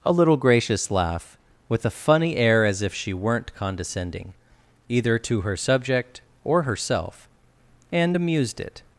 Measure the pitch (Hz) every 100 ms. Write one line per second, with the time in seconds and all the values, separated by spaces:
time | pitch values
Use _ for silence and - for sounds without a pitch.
0 | - 175 160 147 127 120 - 104 - 95
1 | 85 85 - - _ _ _ 113 113 -
2 | - 156 165 - 117 113 107 98 101 -
3 | - 92 104 117 - - 98 92 87 98
4 | 90 85 95 - _ _ _ _ _ 120
5 | 117 113 - 113 95 92 - 131 127 127
6 | 120 - _ _ - 170 135 101 - 110
7 | 82 - - _ _ _ _ _ _ 170
8 | 170 175 175 160 120 - - - -